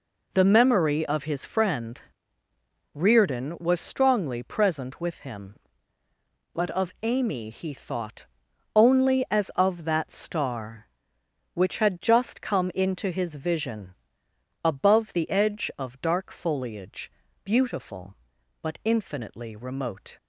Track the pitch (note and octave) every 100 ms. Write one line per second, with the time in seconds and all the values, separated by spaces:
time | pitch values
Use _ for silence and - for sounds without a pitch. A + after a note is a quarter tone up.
0 | _ _ _ F#3+ F#3+ G#3+ C4 A3 D#3 D3
1 | - D3+ D3+ C#3+ - - G#3+ C3+ A#2 A#2+
2 | - _ _ _ _ _ _ _ _ D3
3 | F#3 A#3 F3+ B2 C3+ E3+ E3+ F3+ - -
4 | C4 A#3+ D3+ A#2+ - - G3+ D#3+ B2+ -
5 | F3 - C3+ G#2 G2 G2+ _ _ _ _
6 | _ _ _ _ _ - F3 - F3+ _
7 | A3+ B3+ A#3+ C3 A2 - E3 C#3 - B2+
8 | G#2+ - - _ _ _ _ G#3+ A#3 C4
9 | C4 C4 - G#3+ G3+ - F#3+ F3 D#3+ D#3
10 | - - - E3 C3 A#2+ A2 A2+ - _
11 | _ _ _ _ _ E3+ F#3 - G#3+ F3+
12 | - A#3 B3+ - - G3+ F3+ - F#3+ F#3
13 | G3 E3+ F3 D3 D#3 E3 C#3+ G#2+ F#2 -
14 | _ _ _ _ _ _ E3 C#3 G3+ A3
15 | A3 F3 D#3 F#3+ G#3+ G#3 - - C3 -
16 | D#3+ F3 - - F3 D3 B2 G#2 F#2 -
17 | - _ _ _ - A#3 B3+ D3+ - F#2+
18 | F#2 - _ _ _ _ D#3+ - A3 A3+
19 | - C#3 A2+ - A#2 G#2+ B2+ C3+ C3 G2
20 | - -